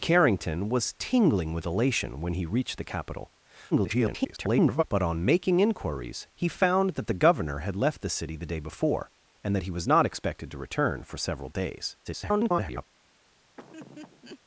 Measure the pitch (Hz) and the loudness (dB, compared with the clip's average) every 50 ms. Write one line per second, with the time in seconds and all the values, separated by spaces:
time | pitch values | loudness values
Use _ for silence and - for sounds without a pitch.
0 | - - 165 180 165 127 101 90 - 87 78 85 98 107 120 123 - - - _ | 2 4 6 6 6 6 4 2 0 -2 -2 -2 0 0 0 0 0 -2 -4 _
1 | - - - 247 220 165 110 92 82 80 82 85 82 87 85 101 123 135 120 - | -4 2 4 6 6 6 6 4 2 0 -2 -2 -2 0 0 2 2 2 0 -2
2 | - - 60 69 82 87 85 90 87 80 95 127 127 - - - 82 - - 87 | -4 -4 -6 -4 -2 -2 0 -2 -2 0 0 0 0 -2 -6 -8 -8 -6 -6 -6
3 | 76 - - - 50 - _ _ _ _ - - - - 180 123 98 82 - 123 | -6 -6 -8 -10 -10 -12 _ _ _ _ -20 -20 -4 0 2 2 2 2 2 0
4 | 117 101 - - - - - - - 101 113 139 - 120 117 151 160 - - 95 | 0 0 0 -2 -4 -4 -4 -4 -2 2 4 4 4 4 4 0 0 2 2 0
5 | 92 85 82 82 87 113 156 185 - 190 180 175 202 226 208 - - 87 71 65 | 2 2 0 0 2 2 2 2 2 2 2 4 2 2 0 -2 -4 -4 -4 -4
6 | 60 - - - - _ _ - 170 170 - - 190 180 180 190 190 190 156 - | -6 -8 -10 -12 -14 _ _ -4 -4 -4 0 2 2 2 4 2 2 0 -2 -4
7 | 107 - 101 90 - 165 175 135 85 73 71 71 76 104 85 95 120 151 - - | -4 -4 0 4 6 4 6 4 0 -2 -4 -4 -4 -4 -2 0 0 0 -2 -2
8 | - 90 - - 82 71 80 76 85 76 82 80 73 78 - - - 156 110 - | -6 -4 -4 -4 -4 -6 -6 -8 -6 -6 -6 -6 -6 -8 -6 -2 0 0 0 -2
9 | - - _ _ _ _ _ _ - 104 101 98 90 95 85 87 82 110 151 165 | -4 -10 _ _ _ _ _ _ -4 0 0 0 0 -2 -6 -4 0 4 4 4
10 | 143 95 - - - - 76 - - 78 71 69 67 - - - 147 113 73 62 | 4 2 -2 -2 -4 -4 -4 -4 -10 -10 -10 -10 -10 -6 -2 0 0 0 0 -2
11 | - - - 76 - - 82 67 69 65 - 98 95 80 - - - - - _ | -6 -10 -8 -6 -4 -4 -4 -6 -8 -8 -4 -4 -4 -4 -6 -8 -10 -12 -12 _
12 | _ - 82 - - - 208 208 233 220 180 170 95 80 - - - _ _ _ | _ -10 -8 -8 -2 -2 0 0 2 2 0 0 -2 -4 -6 -10 -10 _ _ _
13 | _ _ _ _ _ _ _ _ _ _ _ - - - 320 320 - - - 302 | _ _ _ _ _ _ _ _ _ _ _ -20 -20 -20 -20 -20 -20 -18 -18 -20
14 | 302 - - _ - - - - _ | -20 -20 -20 _ -20 -20 -20 -20 _